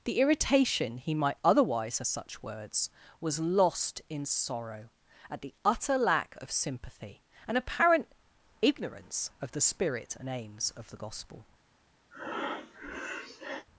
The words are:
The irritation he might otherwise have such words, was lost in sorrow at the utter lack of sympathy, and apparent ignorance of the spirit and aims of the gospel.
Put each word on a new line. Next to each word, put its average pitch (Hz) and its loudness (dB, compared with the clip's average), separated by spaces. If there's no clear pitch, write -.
The - 0
irritation 262 4
he 156 -4
might 147 2
otherwise 151 4
have 120 -4
such - -8
words, 110 -6
was 156 -2
lost 175 2
in 143 -6
sorrow 113 -6
at 151 -10
the 139 -10
utter 254 2
lack 180 2
of - -12
sympathy, - -6
and 226 0
apparent 330 4
ignorance 185 0
of 135 -6
the 147 -4
spirit - 0
and 127 -8
aims 110 -6
of - -14
the 110 -12
gospel. - -12